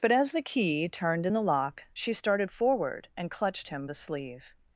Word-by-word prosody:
But 230 Hz, -, +5 dB
as 275 Hz, +3 st, +5 dB
the 325 Hz, -, 0 dB
key 175 Hz, -, +1 dB
turned 170 Hz, 0 st, 0 dB
in 190 Hz, -, +2 dB
the 225 Hz, -, +2 dB
lock, 140 Hz, -6 st, +1 dB
she 230 Hz, 0 st, -1 dB
started 200 Hz, -2 st, +2 dB
forward 255 Hz, +5 st, 0 dB
and 175 Hz, -1 st, -5 dB
clutched 195 Hz, 0 st, -2 dB
him 140 Hz, -2 st, -7 dB
the 145 Hz, -, -5 dB
sleeve. 135 Hz, -5 st, -4 dB
185 Hz, 200 wpm, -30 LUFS, 150-230 Hz, -, But